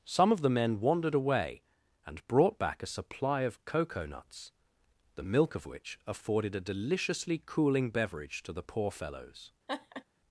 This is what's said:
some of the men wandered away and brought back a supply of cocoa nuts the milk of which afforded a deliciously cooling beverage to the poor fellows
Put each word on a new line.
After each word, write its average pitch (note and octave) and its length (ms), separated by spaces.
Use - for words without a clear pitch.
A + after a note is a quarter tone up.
some F#3+ 260
of G3+ 100
the C#3 80
men A#2 300
wandered D#3 360
away C3 460
and D2+ 220
brought D3 320
back F2 240
a - 60
supply - 540
of B2+ 240
cocoa D3+ 400
nuts - 460
the - 80
milk B2+ 320
of E2 100
which - 400
afforded G#2+ 500
a G2 60
deliciously D3+ 880
cooling C3+ 420
beverage G2+ 540
to F2+ 100
the F2 100
poor G#2 300
fellows C2 640